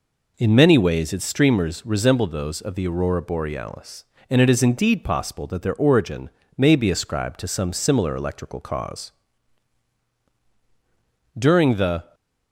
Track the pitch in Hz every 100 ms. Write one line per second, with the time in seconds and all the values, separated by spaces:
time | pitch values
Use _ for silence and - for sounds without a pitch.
0 | _ _ _ _ 117 110 165 147 87 82
1 | 82 95 - - 143 110 82 82 117 104
2 | 120 131 98 78 73 80 90 95 90 85
3 | 90 90 76 85 78 71 53 - - -
4 | _ _ _ 127 127 120 123 123 220 214
5 | - 73 - - 73 90 95 - 147 123
6 | 85 65 65 _ _ - 139 156 107 82
7 | - 73 64 - - - 90 85 - 135
8 | 82 67 71 - - 65 - 67 50 -
9 | - _ _ _ _ _ _ _ _ _
10 | _ _ _ _ _ _ _ _ _ _
11 | _ _ _ 117 131 175 147 104 92 85
12 | - _ _ _ _